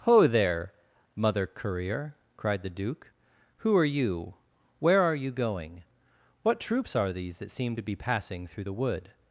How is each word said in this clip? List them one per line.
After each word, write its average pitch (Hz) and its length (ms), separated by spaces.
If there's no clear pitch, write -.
"Ho 233 200
there! 101 480
mother 104 300
courier," 101 680
cried 101 280
the 95 80
duke, 98 400
"who 220 200
are 165 80
you? 98 480
Where 185 240
are 165 100
you 135 160
going? 95 540
What 226 180
troops - 360
are 98 180
these 90 240
that 98 140
seem 120 260
to 110 80
be 101 140
passing 98 500
through 98 180
the 98 100
wood?" 101 380